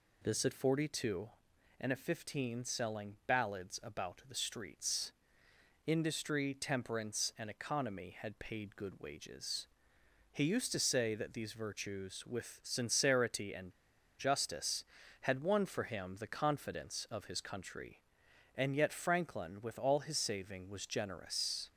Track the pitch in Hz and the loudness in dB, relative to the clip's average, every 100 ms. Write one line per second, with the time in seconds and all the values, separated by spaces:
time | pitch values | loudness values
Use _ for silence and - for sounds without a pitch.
0 | _ _ - 107 131 - 131 135 151 - | _ _ -2 2 0 4 4 4 0 -2
1 | 117 92 107 - _ _ _ _ 127 127 | 0 -2 -4 -14 _ _ _ _ 0 0
2 | - 170 - 147 123 117 123 - 117 107 | 0 -2 -2 -2 -2 -2 -4 0 0 -2
3 | 104 104 - 127 107 101 90 - 113 107 | -6 -8 2 4 4 -2 -6 -8 -6 -4
4 | 92 - 131 - - - 87 - - - | -4 -6 -8 -4 -4 -4 -8 -4 -2 0
5 | - _ _ _ - - - _ - 160 | -2 _ _ _ -20 -20 -20 _ 2 2
6 | 160 147 - 147 139 135 - 135 117 113 | 2 0 0 2 2 -2 0 0 2 -2
7 | 107 - - - 107 101 - 147 120 95 | -2 0 0 0 -8 -8 -2 0 0 -4
8 | 90 - 110 101 - 110 101 - 98 - | -8 -8 -8 -8 -6 -6 -6 -6 -8 -6
9 | 73 71 - 67 - - - _ _ _ | -10 -10 -12 -10 -4 -4 -6 _ _ _
10 | _ _ _ - 147 233 - 156 - 131 | _ _ _ 0 2 4 2 2 4 4
11 | 113 107 82 117 110 113 110 - - 98 | 4 0 -2 -4 -6 -4 -6 -4 -4 -4
12 | 95 - - 117 - - - - 117 - | -6 -8 -4 -4 -4 -12 -4 0 4 6
13 | 143 131 117 - 101 90 92 - _ _ | 8 8 4 0 -4 -8 -10 -14 _ _
14 | _ _ 135 139 - - - - - - | _ _ 2 2 2 -2 -2 -4 -6 -20
15 | - - - 131 160 208 190 - 107 107 | -20 -2 0 2 4 4 4 0 -2 -2
16 | 92 95 113 - 151 147 - 85 69 - | -4 -6 -6 2 2 2 -2 -6 -6 -8
17 | - 113 - 92 - 101 - - 62 - | -4 -6 -4 -8 -6 -8 -8 -10 -10 -14
18 | _ _ _ - - - 135 139 151 - | _ _ _ -20 -10 0 2 4 4 4
19 | - 175 165 107 85 101 117 110 127 147 | 2 2 2 -4 -6 -4 -6 0 4 4
20 | 143 147 - 101 95 95 92 101 - 123 | 4 0 0 0 -4 -8 -8 -8 -2 -2
21 | 104 87 - - - - - | -2 -6 -4 -2 0 -2 -6